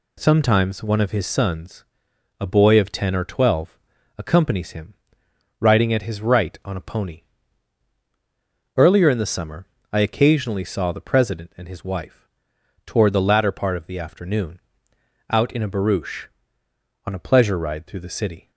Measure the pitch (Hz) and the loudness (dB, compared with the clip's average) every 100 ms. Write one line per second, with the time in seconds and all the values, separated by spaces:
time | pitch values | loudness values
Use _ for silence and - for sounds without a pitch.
0 | _ - - 156 139 101 95 95 107 107 | _ -2 2 2 4 2 2 -4 -2 0
1 | 104 104 - - 107 82 85 - _ _ | 0 -2 -4 -2 -2 -4 -10 -20 _ _
2 | _ _ _ _ 95 101 104 110 98 - | _ _ _ _ 0 4 6 6 4 -4
3 | 95 92 87 - 123 82 80 _ _ _ | -2 -2 -4 0 0 0 -6 _ _ _
4 | _ - - 175 156 98 85 82 80 _ | _ -14 0 2 2 -4 -6 -14 -16 _
5 | _ _ _ _ _ _ 107 110 117 110 | _ _ _ _ _ _ 4 4 4 0
6 | 104 104 110 123 87 - - 95 - 110 | -4 -6 0 0 0 -8 -10 -10 -6 -6
7 | 95 80 _ _ _ _ _ _ _ _ | -6 -10 _ _ _ _ _ _ _ _
8 | _ _ _ _ _ _ _ - 156 202 | _ _ _ _ _ _ _ 4 4 6
9 | 165 120 101 - 80 78 - _ _ 104 | 2 2 -2 -4 -8 -12 -16 _ _ 0
10 | 104 - 143 156 123 101 90 - 90 85 | 0 4 4 4 -2 -6 -6 -4 -4 -4
11 | - 131 117 85 85 - 87 90 92 92 | 0 0 0 -4 -10 -16 -14 -12 -6 -6
12 | - _ _ _ _ _ _ _ - 120 | -8 _ _ _ _ _ _ _ -4 2
13 | 104 98 95 107 104 - 98 90 80 90 | 4 4 2 2 2 -2 -4 -4 -8 -10
14 | 80 - 87 107 82 85 _ _ _ _ | -10 -12 -4 -4 -4 -10 _ _ _ _
15 | _ _ _ 113 120 120 104 98 104 95 | _ _ _ -2 -2 -4 -4 -2 0 0
16 | - - - _ _ _ _ _ _ _ | -4 -14 -16 _ _ _ _ _ _ _
17 | - 95 - 131 107 92 78 78 - 95 | -10 -10 2 2 4 -2 -4 -6 -10 -12
18 | 87 - 101 82 _ | -10 -6 -6 -8 _